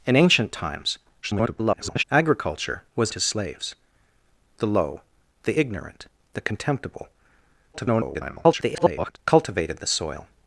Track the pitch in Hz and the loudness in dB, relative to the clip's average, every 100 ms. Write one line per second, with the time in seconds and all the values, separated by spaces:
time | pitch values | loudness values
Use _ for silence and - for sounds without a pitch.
0 | - 131 175 - 107 - 80 73 - - | 4 6 6 4 0 -4 -8 -6 -8 -8
1 | _ _ - 104 113 78 110 98 - - | _ _ -4 0 0 0 0 0 -2 -4
2 | - 143 160 143 - 78 - - _ - | 2 2 4 0 -2 -6 -6 -8 _ -2
3 | 113 92 - 107 92 - - - _ _ | -2 0 -4 -2 -6 -8 -12 -12 _ _
4 | _ _ _ _ _ _ 110 104 76 71 | _ _ _ _ _ _ 0 2 0 -6
5 | _ _ _ _ - 143 139 92 - - | _ _ _ _ -2 0 0 -4 -10 -16
6 | - _ _ - - 107 - 139 - - | -20 _ _ -6 -4 -2 -2 -2 -4 -12
7 | - _ _ _ _ _ _ - 107 113 | -16 _ _ _ _ _ _ -4 0 2
8 | 67 67 - - - - 120 - - - | 0 -6 -8 2 2 4 -4 2 0 0
9 | 82 - - 160 - 92 80 80 - - | -6 -6 4 4 4 -2 -2 -2 -2 -2
10 | 80 69 - _ | -4 -6 -14 _